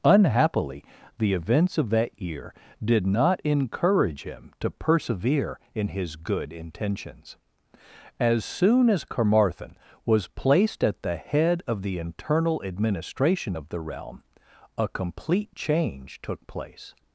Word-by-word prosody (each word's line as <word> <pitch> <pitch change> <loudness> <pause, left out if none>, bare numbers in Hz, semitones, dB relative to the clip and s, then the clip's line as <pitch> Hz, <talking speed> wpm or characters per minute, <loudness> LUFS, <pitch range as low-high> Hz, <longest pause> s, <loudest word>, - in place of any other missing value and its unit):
Unhappily 130 - +5 0.4
the 105 -3 +2
events 150 - +2
of 125 -9 0
that 115 -2 +1
year 85 -7 -8 0.3
did 110 -3 +3
not 130 - +3
encourage 145 - +1
him - - -12
to - - -2
persevere 140 - 0 0.2
in 105 -2 -1
his 90 -5 -5
good 75 -1 -4
intentions. 85 +5 -7 0.8
As 115 -2 +3
soon 240 +6 +4
as 200 -7 +1
Caermarthen 105 -5 +2 0.3
was 110 -5 +3
placed 180 +12 +2
at 105 - 0
the 85 - -2
head 165 - +1
of 110 -5 -2
the 95 -3 -3
internal 155 - -1
administration 105 - -1
of 80 -3 -9
the 85 - -5
realm, 80 -1 -10 0.6
a - - +1
complete 165 - -3
change 150 - -2
took - - -8
place. - - -11
110 Hz, 130 wpm, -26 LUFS, -, 0.8 s, Unhappily